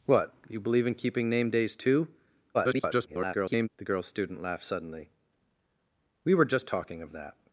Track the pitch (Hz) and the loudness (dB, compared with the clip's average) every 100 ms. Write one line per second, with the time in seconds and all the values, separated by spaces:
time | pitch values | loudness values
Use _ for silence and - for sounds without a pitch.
0 | - 120 80 _ - 110 104 120 120 - | 4 2 2 _ -12 -6 2 2 2 -2
1 | 123 123 117 120 117 117 110 - 127 139 | -2 -2 0 0 2 0 0 0 2 2
2 | 160 - _ _ _ 113 87 131 85 123 | 0 -10 _ _ _ 0 0 0 0 -2
3 | - 90 92 95 95 117 113 - 101 95 | -2 -6 -4 -2 0 0 -2 -6 -4 -4
4 | - - 92 92 90 87 - 92 82 80 | -2 -4 -4 -4 -6 -6 -4 -6 -6 -12
5 | 76 _ _ _ _ _ _ _ _ _ | -16 _ _ _ _ _ _ _ _ _
6 | _ _ - 185 135 131 - 92 - 82 | _ _ 2 6 6 4 0 -4 -4 -12
7 | 78 80 73 _ _ | -12 -12 -14 _ _